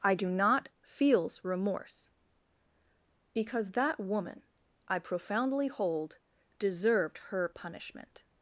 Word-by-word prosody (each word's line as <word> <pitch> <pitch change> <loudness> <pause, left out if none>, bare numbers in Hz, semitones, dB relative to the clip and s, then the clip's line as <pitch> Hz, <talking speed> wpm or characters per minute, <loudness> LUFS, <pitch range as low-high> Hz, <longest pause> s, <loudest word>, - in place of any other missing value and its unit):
I 195 -1 +6
do 190 0 -1
not 200 +9 +4
feels 275 - +3
remorse, 185 +1 -2 1.2
because 225 -2 -1
that 275 +7 +2
woman, 205 -1 -3 0.4
I 190 -1 +1
profoundly 235 +11 0
hold, 165 - -2 0.4
deserved 200 -2 +2
her 180 -3 0
punishment. 170 0 -13
200 Hz, 100 wpm, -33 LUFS, 180-230 Hz, 1.2 s, I